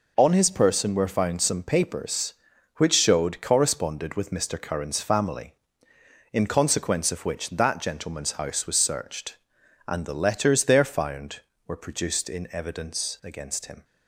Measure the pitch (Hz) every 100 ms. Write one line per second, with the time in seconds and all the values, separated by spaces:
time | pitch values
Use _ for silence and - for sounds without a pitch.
0 | _ - 143 185 185 - 101 - 104 98
1 | 95 - 90 87 - 90 - 165 175 71
2 | - - - - _ _ _ - 160 -
3 | - 87 85 - - 127 143 - 82 76
4 | 82 - 98 90 - 85 - 76 73 -
5 | - 107 101 62 - _ _ _ _ _
6 | _ _ _ 117 104 143 147 - - 87
7 | 82 85 87 78 - 85 123 - - 78
8 | 87 82 73 - 71 - - - - 65
9 | - - - - _ _ _ _ - 87
10 | 82 71 98 104 147 139 - 131 143 -
11 | 76 69 71 - _ _ - - - -
12 | 85 - - 87 87 85 82 85 80 -
13 | - - 92 73 69 - - - _ _